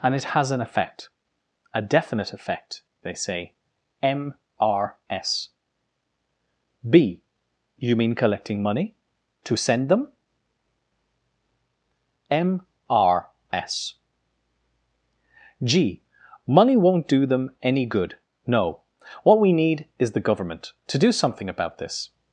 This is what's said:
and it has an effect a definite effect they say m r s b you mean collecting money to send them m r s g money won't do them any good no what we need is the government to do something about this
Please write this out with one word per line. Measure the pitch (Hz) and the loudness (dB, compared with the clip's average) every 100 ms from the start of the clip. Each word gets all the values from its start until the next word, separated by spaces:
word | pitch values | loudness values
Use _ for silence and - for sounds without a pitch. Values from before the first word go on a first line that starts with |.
and | 131 | 0
it | 135 | -2
has | - 156 135 | -2 -2 -2
an | 131 | -4
effect | 113 - 90 - - _ _ _ _ _ _ | -4 -4 -4 -8 -20 _ _ _ _ _ _
a | 110 | -8
definite | 104 151 - 113 98 | 0 0 0 -6 -6
effect | 98 - 90 _ - _ _ | -8 -8 -8 _ -20 _ _
they | 90 | -14
say | 87 - 90 87 _ _ _ _ _ | -10 -8 -8 -10 _ _ _ _ _
m | 135 139 143 - _ _ | -4 -2 -8 -14 _ _
r | 143 101 104 - _ | 0 0 -4 -8 _
s | 95 - - - _ _ _ _ _ _ _ _ _ _ _ _ _ 117 | -8 -6 -8 -10 _ _ _ _ _ _ _ _ _ _ _ _ _ 4
b | 165 113 87 _ _ _ _ _ _ | 4 4 -2 _ _ _ _ _ _
you | 120 | 0
mean | 117 113 | 2 2
collecting | 117 113 101 - 104 | 2 0 0 -4 -4
money | 104 113 214 _ _ _ _ _ | -2 -2 -4 _ _ _ _ _
to | - | -6
send | 202 - 120 135 | -2 0 -2 2
them | 202 294 _ _ _ _ _ _ _ _ _ _ _ _ _ _ _ _ _ _ _ _ _ _ | 0 -2 _ _ _ _ _ _ _ _ _ _ _ _ _ _ _ _ _ _ _ _ _ _
m | 147 180 185 _ _ _ | 0 0 -4 _ _ _
r | 117 92 90 - _ _ | 2 4 2 -4 _ _
s | 92 - - - - _ _ _ _ _ _ _ _ _ _ _ _ _ _ - _ | -8 -6 -10 -10 -16 _ _ _ _ _ _ _ _ _ _ _ _ _ _ -20 _
g | 123 165 123 87 _ _ - - - | 0 2 0 -4 _ _ -20 -14 2
money | 151 240 254 | 4 6 6
won't | 180 180 - | 4 2 2
do | 135 135 | 0 2
them | 131 131 _ | 0 -4 _
any | 127 135 | -2 -2
good | 120 107 87 - _ _ - | 0 -2 -4 -8 _ _ -2
no | 120 87 78 _ _ - - | 0 0 -6 _ _ -20 0
what | - 214 | 4 6
we | 202 | 6
need | 165 160 156 - _ | 4 2 -2 -6 _
is | 120 | -2
the | 110 | 0
government | 110 104 90 85 - _ - | 0 0 -2 -10 -14 _ -6
to | 135 | 2
do | 214 | 2
something | - 139 - 95 | 2 -2 -2 -10
about | - 85 - | -6 -6 -6
this | - - - _ _ | -12 -10 -14 _ _